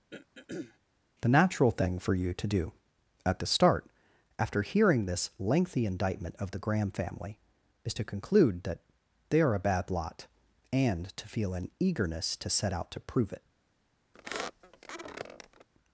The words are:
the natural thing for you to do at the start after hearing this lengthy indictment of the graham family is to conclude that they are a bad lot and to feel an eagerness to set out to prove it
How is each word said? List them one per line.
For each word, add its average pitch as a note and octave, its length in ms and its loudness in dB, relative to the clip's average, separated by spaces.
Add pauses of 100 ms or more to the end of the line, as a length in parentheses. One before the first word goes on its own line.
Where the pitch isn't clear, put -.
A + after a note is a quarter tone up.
(1200)
the - 80 2
natural C#3+ 440 4
thing F2+ 260 -2
for G2 160 0
you F#2 200 0
to - 120 -6
do G2+ 280 0 (520)
at F#2 140 2
the - 60 -4
start - 440 2 (480)
after G#2 240 0
hearing E3 440 4
this F2+ 320 -4
lengthy C3 460 2
indictment F#2 520 -2
of G2 160 -6
the G2 80 -8
graham G#2+ 320 0
family F#2 480 -8 (440)
is A#2 100 -6
to A2 120 -6
conclude G#2 600 2
that F2 180 -6 (480)
they D3+ 100 4
are C3+ 140 4
a G2 60 0
bad F#2 320 0
lot E2 360 -4 (460)
and G2+ 440 0
to - 120 -16
feel G2 260 -2
an F2+ 240 -6
eagerness G2 580 0
to - 120 -8
set G2 240 -2
out F2 180 -6
to - 100 -10
prove - 320 -2
it - 100 -14 (2500)